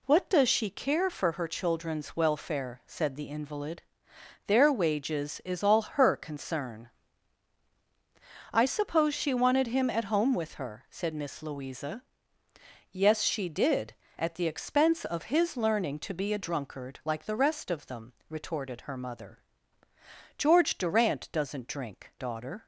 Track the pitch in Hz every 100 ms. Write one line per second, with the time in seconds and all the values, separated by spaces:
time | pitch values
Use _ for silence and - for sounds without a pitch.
0 | - 320 - 320 254 - 208 - 277 311
1 | 370 - 175 160 165 - 175 165 165 156
2 | 147 - 160 151 - 147 127 120 _ -
3 | 151 135 135 151 143 147 147 170 _ _
4 | _ - - - - 214 294 240 165 151
5 | 139 151 147 - - 180 202 220 214 -
6 | 233 139 - 151 - 156 127 110 120 _
7 | _ _ _ _ _ _ _ _ _ _
8 | _ _ - - - 220 262 - 415 330
9 | 302 285 294 247 254 262 240 254 254 226
10 | 202 208 247 220 156 - 127 107 _ -
11 | 165 156 143 - 156 143 135 127 147 226
12 | _ _ _ _ _ _ - - _ 185
13 | 196 220 - - 180 156 285 254 110 -
14 | _ - 165 - 165 - - 285 330 330
15 | - 170 - 302 339 254 220 214 165 147
16 | - 175 202 208 185 165 139 139 127 -
17 | - 156 - 214 277 320 - 170 - 120
18 | 113 _ _ 156 - 156 131 120 - 131
19 | 127 120 101 - _ _ _ _ _ _
20 | - - - - 285 349 330 - 175 196
21 | 226 147 - 165 143 143 117 147 117 95
22 | - _ 127 113 123 208